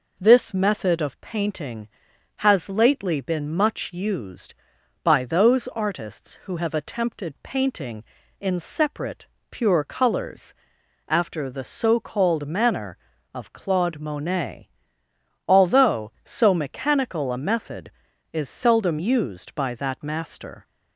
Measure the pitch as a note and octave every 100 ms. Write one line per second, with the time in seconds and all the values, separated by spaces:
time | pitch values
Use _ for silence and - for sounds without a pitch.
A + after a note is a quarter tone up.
0 | _ _ F#3+ A#3+ - F#3+ G3 G#3+ F#3 E3+
1 | D3 - - A3 G#3 - C#3 A2+ G#2+ _
2 | _ _ _ _ G#3+ G3 - G3 A#3+ D4
3 | F#3 D3+ C3 D#3 D3 E3+ G#3+ - - F3
4 | G#3 F3+ G2 F#2 - - _ _ _ _
5 | F3 C#3+ B2+ E3 A3+ B3+ - - G#3+ -
6 | G#2+ - - - - F3 E3+ D#3 - -
7 | A#3 - F3 - - C4+ C4+ - B2+ A2
8 | - _ _ _ F#3+ F3+ - - D4+ -
9 | B2 F#2 - _ _ - A3+ F3 - -
10 | B3 D#3+ E2+ - - _ _ _ _ _
11 | _ E3 E3+ E3 C#3 C3+ B2+ - A3+ A3+
12 | - G#3 F3+ D#3+ C#3+ F3 A#3 D3+ G2+ E2+
13 | _ _ _ C3 A2+ - - F#3 F3 E3
14 | D3+ D3 D#3 F#3 A#2+ A1+ - _ _ _
15 | _ _ _ _ - F#3+ F3+ B3 B3 A#2+
16 | G#2+ _ - - G#3+ F3+ C#3+ - D4 C#4+
17 | C4 E3+ C3+ B2 D#3 A3+ - G#2 D2+ _
18 | _ _ _ E3 C#3+ - A#3+ A3+ F#3 D#3
19 | G3 C4 C3+ F2+ - - C3 B2 C#3 C3
20 | D3+ D#3 D#3+ - E2+ E2 _ _ _